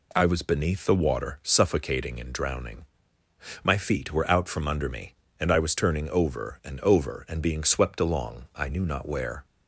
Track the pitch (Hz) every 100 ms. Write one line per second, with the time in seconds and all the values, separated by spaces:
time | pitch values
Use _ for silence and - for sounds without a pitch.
0 | _ 90 87 85 - 76 80 95 - 95
1 | 76 62 62 64 - - 101 80 - 65
2 | 64 60 62 64 67 62 60 - - _
3 | _ _ _ _ - - - 95 - 78
4 | 64 78 80 90 87 82 76 76 69 58
5 | 50 _ _ _ 85 85 80 - 87 76
6 | 78 90 80 60 53 - 73 67 98 92
7 | 67 - - 80 82 78 78 - 95 -
8 | 85 78 57 58 64 - 71 78 90 69
9 | 76 71 60 65 - _